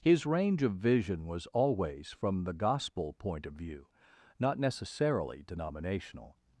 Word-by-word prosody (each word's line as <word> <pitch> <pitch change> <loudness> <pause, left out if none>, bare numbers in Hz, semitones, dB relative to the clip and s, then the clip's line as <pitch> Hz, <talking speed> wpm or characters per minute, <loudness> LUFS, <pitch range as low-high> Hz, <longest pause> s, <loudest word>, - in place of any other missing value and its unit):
His 165 -2 +7
range 175 +1 +3
of 105 -8 +2
vision 100 -6 +2
was 85 0 -6
always 100 - +1
from 95 -3 -1
the 90 0 -3
Gospel 125 - -1
point 90 -8 -6
of - - -10
view, 75 -3 -11 0.5
not 135 +3 +2
necessarily 135 - 0
denominational. 80 0 -7
95 Hz, 135 wpm, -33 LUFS, 80-135 Hz, 0.5 s, His